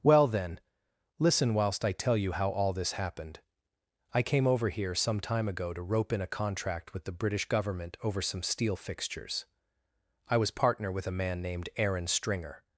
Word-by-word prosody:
"Well, 150 +1 +10
then, 100 -9 -2 0.6
listen 150 -7 +5
whilst 105 0 +2
I 110 - +3
tell 115 +5 +2
you 100 -3 0
how 95 +3 0
all 100 0 +1
this 90 -1 -1
happened. 80 0 -6 0.7
I 120 - +4
came 135 -1 +3
over 125 -3 +3
here 95 -4 -3
some 105 +4 +2
time 110 +2 -1
ago 90 -3 -4
to 85 - -8
rope 110 +6 0
in 115 -4 0
a 95 - -3
contract 95 -4 -4
with 95 -4 -8
the 95 - -6
British 105 +3 -1
Government 100 -6 -2
over 105 -3 -2
some 95 0 -1
steel 105 +3 +1
fixtures. - - -5 0.8
I 120 - +5
was 110 -3 +3
partner 110 -5 +2
with 95 0 -5
a 95 0 -3
man 90 -1 -2
named 90 -1 -5
Aaron 95 -6 +1
Stringer. 85 -6 0
100 Hz, 190 wpm, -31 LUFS, 90-110 Hz, 0.8 s, Well